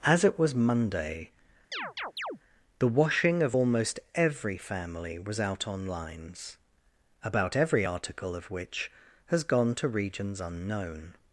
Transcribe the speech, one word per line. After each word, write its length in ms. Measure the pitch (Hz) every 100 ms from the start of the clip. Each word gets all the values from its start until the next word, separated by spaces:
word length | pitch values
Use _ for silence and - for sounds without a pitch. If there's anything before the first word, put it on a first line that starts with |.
As 200 | - 175
it 160 | 196 -
was 160 | 160
Monday, 720 | 123 117 120 113 92 78 80 78 _ _ _ _ - 659 - - - 831 - _ _ _ _
the 100 | 127
washing 540 | 117 156 - 170 170
of 160 | 143
almost 460 | 127 123 117 110 - _
every 440 | - 165 143 107 92
family 600 | - 95 87 85 85 85
was 220 | 98 104
out 300 | 101 95 -
on 180 | 98 95
lines, 720 | 87 80 80 82 87 - - _ _ _ _ _ _
about 320 | - 113 92
every 300 | 131 156 123
article 520 | 92 90 - - 92 87
of 140 | -
which 400 | 92 90 - - - - _ -
has 160 | 170
gone 320 | 147 123 117 120
to 120 | 147
regions 540 | 107 101 - 101 95
unknown. 720 | 87 85 95 107 90 78 82 - _